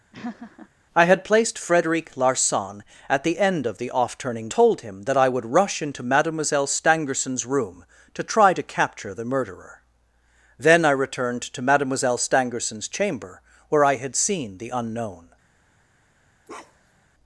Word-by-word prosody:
I 170 - +8
had 190 +2 +4
placed 225 +2 +2
Frederic 165 -3 0
Larsan 105 -6 +1 0.3
at 135 0 +1
the 165 +1 -1
end 190 -8 +1
of - - -4
the 120 +1 -8
'off 125 -2 -2
turning' 115 -4 -8
told 235 - +3
him 100 -3 -15
that 135 +6 -1
I 130 0 +6
would 125 -1 -4
rush 190 +2 +2
into 145 -4 -7
Mademoiselle 150 +2 0
Stangerson's 140 -4 0
room 95 -10 -4 0.3
to - - -7
try - - +5
to - - -6
capture 100 - -4
the 115 +3 -10
murderer. 130 +1 -6 0.8
Then 165 +2 +6
I 145 - +6
returned 130 -3 -3
to 140 - -9
Mademoiselle 135 -2 +1
Stangerson's 120 -6 -1
chamber 200 - -5 0.3
where 150 -1 +3
I 140 -1 +3
had 130 0 -10
seen 145 - -1
the 115 - -11
unknown. 115 -8 -8
135 Hz, 145 wpm, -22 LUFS, 120-160 Hz, 0.8 s, I